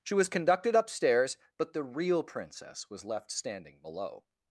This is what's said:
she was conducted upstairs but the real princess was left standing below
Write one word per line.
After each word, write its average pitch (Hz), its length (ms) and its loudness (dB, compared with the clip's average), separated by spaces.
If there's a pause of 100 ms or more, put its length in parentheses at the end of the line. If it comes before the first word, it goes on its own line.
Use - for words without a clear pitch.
she - 120 -4
was 190 140 4
conducted 185 460 2
upstairs 135 640 4 (200)
but 156 160 -4
the 156 100 -2
real 160 400 0
princess - 680 -12
was 101 160 -12
left 107 260 -6
standing 80 500 -8
below 82 440 -8 (240)